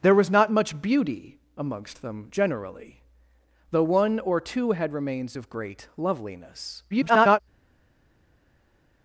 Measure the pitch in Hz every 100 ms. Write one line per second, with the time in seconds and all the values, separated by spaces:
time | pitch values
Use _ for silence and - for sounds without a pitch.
0 | 185 196 185 202 214 214 208 151 190 277
1 | 185 101 - _ _ - 143 107 104 -
2 | 120 107 104 - 202 120 95 95 - _
3 | _ _ _ _ _ _ _ 160 160 185
4 | 208 220 190 170 - 254 240 175 160 147
5 | 139 131 127 135 117 113 104 98 - -
6 | 175 156 104 90 85 - - - _ 214
7 | 254 226 220 208 _ _ _ _ _ _
8 | _ _ _ _ _ _ _ _ _ _